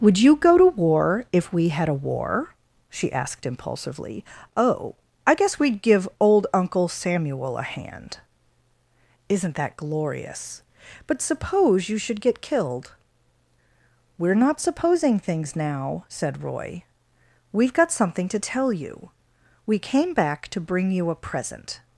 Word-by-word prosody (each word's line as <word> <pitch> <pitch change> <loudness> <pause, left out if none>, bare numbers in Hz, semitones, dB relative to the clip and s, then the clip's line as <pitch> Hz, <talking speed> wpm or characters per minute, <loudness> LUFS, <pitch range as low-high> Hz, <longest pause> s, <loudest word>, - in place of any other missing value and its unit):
"Would 210 -3 +7
you 275 +8 +9
go 340 +3 +7
to 370 - +9
war 175 - +3
if 175 0 +1
we 170 -1 +2
had 165 0 -1
a 155 - +1
war?" 140 0 -4 0.3
she - - -4
asked - - -5
impulsively. - - -9 0.3
"Oh, - - +1 0.3
I - - +8
guess 400 -2 +1
we'd 260 -9 +1
give 200 -4 +4
old 210 0 +6
Uncle 180 -1 +1
Samuel 150 -9 -3
a - - -4
hand." - - -11 1.1
"Isn't 190 -5 -1
that 145 -2 -4
glorious! 155 -1 -7 0.4
But 310 - -3
suppose 320 - +2
you 215 0 -3
should 215 +1 -4
get 235 +2 0
killed." 185 - -4 1.2
"We're 175 +2 +1
not 270 +8 +3
supposing 335 - +2
things 160 -6 -5
now," 145 -4 -5
said 70 - -5
Roy. 65 -3 -9 0.7
"We've 245 +5 +2
got 335 0 +4
something 185 - 0
to 215 - -2
tell 255 +5 -1
you. 165 -11 -9 0.6
We 215 -1 +1
came 295 - 0
back 150 - -1
to 200 - -5
bring 185 +3 -1
you 175 -2 -1
a 165 - -2
present. - - -8
190 Hz, 145 wpm, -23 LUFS, 165-255 Hz, 1.2 s, you